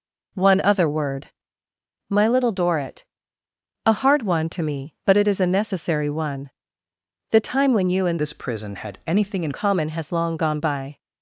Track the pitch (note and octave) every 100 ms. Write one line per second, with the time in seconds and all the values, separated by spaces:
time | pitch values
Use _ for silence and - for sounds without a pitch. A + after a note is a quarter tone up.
0 | _ _ _ - F#3+ F#3 G3 G3+ D#3+ D3+
1 | C#3+ C3+ - _ _ _ _ _ _ _
2 | _ G3 A3 B3+ B3 G3 F3 D#3+ C#3 -
3 | _ _ _ _ _ _ _ _ - G#3+
4 | C4 C#4+ G#3+ E3 D#3+ - D#3 C#3 C#3 _
5 | - G3 G#3 F#3+ F3+ F#3+ G#3+ F#3+ - D3+
6 | D3 D3 D#3 C#3 C#3 _ _ _ _ _
7 | _ _ _ A3 - C4 C#4 A3+ F#3 F#3
8 | F#3 E3+ D3 - - A2 G#2 G2+ G#2+ G2
9 | - F#3 G3+ F#3+ D#3 C3+ G3+ F#3+ D#3 D#3+
10 | D#3 E3+ E3+ D#3+ D#3+ D3+ D3+ C#3+ C3+ -
11 | _ _